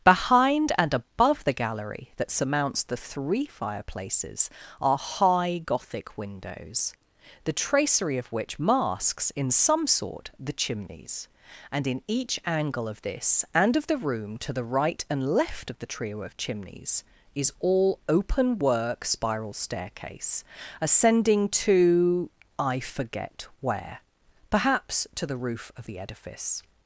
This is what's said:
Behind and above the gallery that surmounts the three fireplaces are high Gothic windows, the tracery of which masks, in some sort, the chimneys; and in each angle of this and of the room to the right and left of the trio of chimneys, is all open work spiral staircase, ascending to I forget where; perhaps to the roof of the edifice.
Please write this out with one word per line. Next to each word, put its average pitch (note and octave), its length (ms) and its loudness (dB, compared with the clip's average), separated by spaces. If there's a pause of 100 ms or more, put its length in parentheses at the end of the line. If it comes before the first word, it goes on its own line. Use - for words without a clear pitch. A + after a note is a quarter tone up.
Behind C4 760 4
and D#3+ 160 2
above - 480 0
the C3+ 100 2
gallery A2 640 -6
that - 140 -2
surmounts C#3+ 520 0
the B2 140 -4
three F3+ 500 -4
fireplaces - 1000 -6 (320)
are C#3 160 2
high F3+ 680 0
Gothic - 540 -6
windows, G2+ 760 -6 (520)
the D#3+ 100 -2
tracery A#3+ 640 2
of B2 140 -6
which - 280 -6
masks, D#3 760 0
in C3+ 160 0
some - 340 10
sort, - 540 -2
the C3+ 140 -8
chimneys; F2+ 760 -8 (440)
and C#3 140 -4
in B2+ 220 -2
each A#3+ 400 -4
angle D3 400 -2
of G#2+ 160 -10
this - 500 0
and G3+ 220 4
of D4+ 100 0
the D#4 120 0
room A2+ 400 -4
to - 140 -8
the B2 120 -4
right C3 440 -2
and C#3 280 -2
left - 340 -2
of B2 80 -10
the - 80 -10
trio G#2+ 380 -8
of F2+ 120 -12
chimneys, - 680 -6 (320)
is C#3 240 -2
all F#3+ 400 2 (100)
open A3+ 480 2
work A#2+ 480 0
spiral A2 480 -2
staircase, - 880 -6 (380)
ascending G#3+ 680 6
to F3 840 4 (260)
I C3 220 -2
forget - 680 -8 (140)
where; - 400 -6 (500)
perhaps A#3+ 640 0
to - 140 -6
the C#3 100 -6
roof A#2+ 400 -6
of - 140 -14
the F#2+ 120 -12
edifice. - 640 -10 (220)